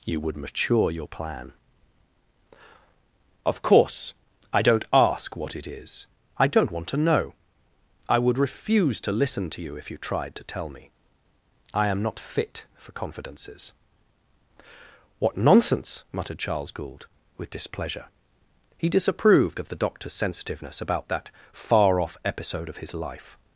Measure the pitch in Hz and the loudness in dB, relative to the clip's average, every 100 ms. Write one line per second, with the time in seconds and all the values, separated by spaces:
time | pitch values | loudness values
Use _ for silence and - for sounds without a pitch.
0 | - 80 78 73 71 - - 117 92 82 | -2 -2 -2 -6 -8 -6 2 4 4 0
1 | 76 - 80 67 65 - _ _ _ _ | -8 -8 -8 -8 -12 -18 _ _ _ _
2 | _ _ _ _ _ - - - _ _ | _ _ _ _ _ -20 -20 -20 _ _
3 | _ _ _ _ - - - 180 98 - | _ _ _ _ -4 -2 6 8 8 -2
4 | - - _ _ - 107 120 113 - 135 | -10 -14 _ _ -2 2 4 4 4 6
5 | 113 - - - 78 78 71 67 - - | 6 2 -6 -6 -6 -6 -8 -10 -10 -12
6 | - _ _ - 139 220 139 85 85 147 | -12 _ _ 0 2 4 2 -4 -4 -2
7 | 160 135 69 _ _ _ _ _ _ _ | 2 2 0 _ _ _ _ _ _ _
8 | - 120 123 123 139 - - 220 165 110 | 0 2 2 2 -2 -2 0 2 2 0
9 | - 104 135 - 90 - 78 73 - - | -2 0 0 -2 -6 -6 -8 -10 -10 -10
10 | - 90 71 - - 95 80 67 - _ | -4 -4 -4 -10 -10 -8 -8 -10 -20 _
11 | _ _ _ _ _ _ _ 104 104 98 | _ _ _ _ _ _ _ 0 0 2
12 | 110 - - - - - - _ - - | -2 -4 -6 -4 -4 -8 -16 _ -16 -10
13 | 87 - 69 71 - 71 - _ _ _ | -8 -8 -12 -12 -12 -12 -16 _ _ _
14 | _ _ _ _ _ - - - - - | _ _ _ _ _ -20 -20 -20 -20 -20
15 | _ _ 113 - 120 214 - 135 - - | _ _ -2 2 6 6 6 -2 -4 -12
16 | _ 98 82 - - 78 71 - 71 65 | _ -8 -6 -6 -4 -4 -6 -8 -10 -12
17 | - _ _ - 85 80 - - 82 - | -20 _ _ -12 -10 -8 -8 -6 -6 -8
18 | - _ _ _ _ _ _ _ 170 - | -12 _ _ _ _ _ _ _ 0 2
19 | - - 214 175 92 - 85 87 101 - | 2 2 6 6 6 -2 -10 -2 -4 -4
20 | - - 101 87 - 76 76 - 87 85 | -8 -4 -2 -4 -6 -8 -8 -8 -4 -4
21 | - 82 - _ - - - 110 98 92 | -2 -8 -8 _ -20 -18 2 6 6 4
22 | 82 - 101 - 85 82 80 - - 82 | 0 -4 -6 -4 -6 -6 -8 -8 -8 -6
23 | 76 64 - - _ | -8 -10 -18 -20 _